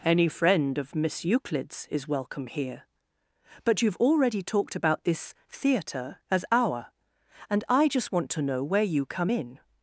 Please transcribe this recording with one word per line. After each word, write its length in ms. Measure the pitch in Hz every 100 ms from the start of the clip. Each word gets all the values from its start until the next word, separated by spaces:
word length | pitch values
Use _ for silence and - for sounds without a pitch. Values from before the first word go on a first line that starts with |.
"Any 240 | 165 170 165
friend 520 | - 165 185 139 135
of 160 | 135
Miss 280 | 160 156 -
Euclid's 640 | 170 247 - 156 143 - -
is 160 | 147 143
welcome 400 | 143 131 - 127
here, 400 | - 131 123 _ _ _ _ _ _ _ -
but 200 | - 208
you've 140 | 220 185
already 440 | 247 311 254 214
talked 340 | 185 208 196
about 280 | 175 160 160
this 320 | - 165 - - _
theatre 760 | - 277 254 - 139 127 - _
as 120 | 180 -
'our,' 400 | 240 226 120 113 _ _ _ _ - -
and 120 | 208 -
I 180 | 254 302
just 240 | 262 -
want 200 | 180 135
to 100 | -
know 220 | 139 127
where 200 | 143 196
you 220 | 208 151
come 260 | 135 - 180
in." 300 | 233 120 135 _ _